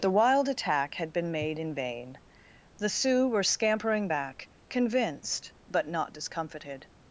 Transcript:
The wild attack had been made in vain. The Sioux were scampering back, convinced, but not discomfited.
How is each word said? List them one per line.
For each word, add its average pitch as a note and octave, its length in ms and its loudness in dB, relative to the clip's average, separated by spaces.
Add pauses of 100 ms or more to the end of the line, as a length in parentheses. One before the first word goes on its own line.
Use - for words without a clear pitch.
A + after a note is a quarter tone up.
The F#3+ 80 2
wild B3+ 400 6
attack D3 460 0
had D#3+ 180 -6
been E3+ 160 0
made D#3 300 -2
in D#3+ 160 -4
vain. B2+ 420 -6 (640)
The G#3 100 0
Sioux B3+ 380 2
were A3 160 2
scampering G#3+ 640 2
back, C#3 420 -4 (200)
convinced, A#3 840 0 (140)
but D#3 220 0
not E3 240 -2
discomfited. D3 760 -8 (240)